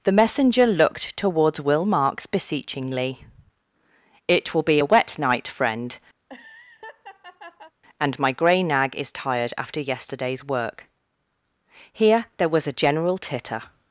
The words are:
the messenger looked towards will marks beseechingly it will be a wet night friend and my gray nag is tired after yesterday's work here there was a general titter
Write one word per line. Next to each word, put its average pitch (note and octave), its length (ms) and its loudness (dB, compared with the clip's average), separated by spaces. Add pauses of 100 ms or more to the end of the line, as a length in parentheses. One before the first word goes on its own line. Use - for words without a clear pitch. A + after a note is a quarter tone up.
the G3 80 2
messenger A#3 540 4
looked E3+ 500 0
towards D#3+ 460 0
will D3 240 0
marks E3 400 0
beseechingly C3 1000 -6 (1000)
it - 240 2
will D#3+ 120 0
be D3+ 160 4
a C#3+ 80 4
wet - 320 2
night B2+ 280 0
friend A#2+ 520 -4 (2000)
and C#3+ 220 0
my C3 140 0
gray F3+ 280 2
nag C3+ 320 0
is - 160 -6
tired A#2+ 460 -4
after C3+ 240 -8
yesterday's C3 640 -6
work B2+ 440 -6 (1080)
here A3 320 4 (100)
there E3 160 0
was D#3+ 160 0
a C#3 60 -6
general D#3+ 440 0
titter A#2 440 -8 (280)